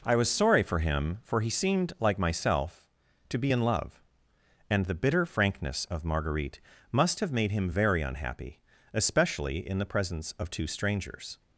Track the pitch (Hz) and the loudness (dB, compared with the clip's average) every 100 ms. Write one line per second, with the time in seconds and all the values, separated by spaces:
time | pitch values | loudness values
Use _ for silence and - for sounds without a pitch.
0 | - 120 117 - 214 175 - 85 80 71 | 4 2 2 2 4 4 4 0 2 0
1 | 76 101 - 117 113 - 190 190 175 - | 0 -4 -2 -2 0 -2 0 0 -2 0
2 | 110 101 85 82 123 78 73 - _ _ | 0 2 0 0 0 0 0 -10 _ _
3 | _ _ _ 123 139 127 117 107 - - | _ _ _ -4 0 2 2 0 -4 -14
4 | _ _ _ _ _ _ _ 104 92 85 | _ _ _ _ _ _ _ 0 0 0
5 | 131 175 170 - 101 - 71 65 - 85 | 2 2 0 2 2 0 -6 -6 -6 -4
6 | 82 78 78 76 69 - - - _ 123 | 0 0 0 -2 -4 -8 -20 -20 _ 2
7 | 170 - 190 123 107 104 92 85 107 87 | 2 0 -2 0 0 0 0 2 2 2
8 | 71 67 67 60 64 - _ _ _ 107 | -2 -4 -6 -6 -12 -14 _ _ _ -2
9 | - - 170 - 71 76 - 95 101 107 | 0 2 0 0 -4 -4 -4 -4 -2 -2
10 | 90 82 78 - 85 - 80 - 101 104 | -2 -4 -8 -8 -8 -4 -6 -2 -2 -2
11 | - - - - _ | -4 -12 -16 -16 _